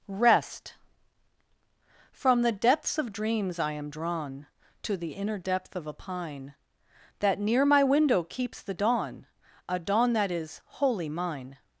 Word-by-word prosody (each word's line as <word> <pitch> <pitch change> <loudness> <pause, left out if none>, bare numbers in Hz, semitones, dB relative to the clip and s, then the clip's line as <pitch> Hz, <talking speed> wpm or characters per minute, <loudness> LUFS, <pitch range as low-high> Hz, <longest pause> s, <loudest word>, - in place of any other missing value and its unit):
Rest 220 +4 +3 1.3
From 255 -2 +3
the 240 0 +3
depths 250 +9 +2
of 250 -8 -2
dreams 210 -4 -2
I 150 -2 0
am 150 0 -7
drawn 150 -3 -5 0.3
To 205 -3 -2
the 170 -3 -6
inner 205 +2 -3
depth 185 +1 -3
of 180 -4 -5
a 150 - -7
pine, 150 -8 -8 0.6
That 200 -2 +2
near 230 +7 +3
my 285 0 +7
window 275 - +4
keeps 245 +9 -6
the 195 - -5
dawn 215 +6 -1 0.4
A 180 - 0
dawn 215 +7 +2
that 205 -4 +1
is 160 -2 -6
wholly 235 - -1
mine. 150 -5 -6
195 Hz, 145 wpm, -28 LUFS, 165-235 Hz, 1.3 s, my